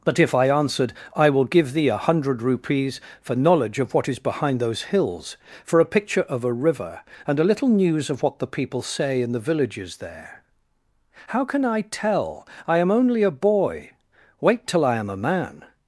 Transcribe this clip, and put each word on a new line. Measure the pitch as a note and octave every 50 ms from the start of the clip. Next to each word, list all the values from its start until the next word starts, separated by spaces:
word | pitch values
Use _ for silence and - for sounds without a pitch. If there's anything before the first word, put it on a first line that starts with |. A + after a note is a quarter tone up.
| _
"But | E3 C3
if | F3 E3 B2+ -
I | B2+ C3 C3+
answered: | C#3 D3 D3 C3 - - C3 A#2 - - - - -
'I | - D3+ D3+
will | C#3 C3+ C3
give | - - F3 D#3 B2+ C3
thee | E3 D3+ B2+
a | G#2
hundred | G#2 - - E3 E3 C3+ C#3 C3 A2+
rupees | A2+ C3 B2+ A#2+ - - D3 C#3 C3+ C3+ B2+ - - - - -
for | _ - B2
knowledge | B2+ C3+ E3 F3+ D#3+ A#2 G#2+ G#2+
of | - C3 - -
what | D3+ - -
is | B2
behind | - - B2+ - - D#3 C#3+ C3 A#2+
those | A#2+ A#2 A2+ - - -
hills, | - G3 D#3+ G#2 F2 D#2 - - - _ _ - - - -
for | - - E3
a | D#3+ - -
picture | - - - - F#3+ -
of | - D3 B2 A#2
a | B2
river | A#2+ A#2 C3+ E3 D3 A2+ F#2+ E2 E2 - - - - - -
and | - D3 C#3+
a | D#3+
little | G3 G#3+ - C#4+
news | B3+ A3 G3 F#3+ F3 D#3 D#3 C3+ -
of | C#3+ A#2+ -
what | C3+ - _
the | C3
people | B2 - - C3 - - B2
say | A2 - - - D3+ C#3 C3+ B2+
in | B2 A#2
the | B2 A#2+
villages | G#2+ D3 E3 D#3 C3+ A2 - G#2+ F#2+ F2 -
there'?" | - G2 E2+ D#2+ D#2+ - - - - _ _ _ _ _ _ _ _ _ _ _ _ _ _ _ - -
"How | - - A#3+ C#4
can | C4 - C#4+ C4
I | A#3+ A3 A3
tell? | G#3 - - - - A3 G3+ E3 G#2+ D#2+ D2+ - - - - - -
I | - E3 E3+
am | F3 F3+
only | G#3 A#3 B3+ B3 A#3+ A3+ G#3
a | G3 D3 B2+
boy. | - G#3 G#3+ G3+ F3+ A2 E2 D2+ - - _ _ _ _ _ _ _ _ _ _
Wait | C#3 F3 A#3+ A#3 _ -
till | - E3+ D3
I | B2+ A#2+ A2+
am | G#2+ G2+
a | G2
man." | F#2+ G#2 C#3+ F#3 F3+ C#3 - - - - - _ _ _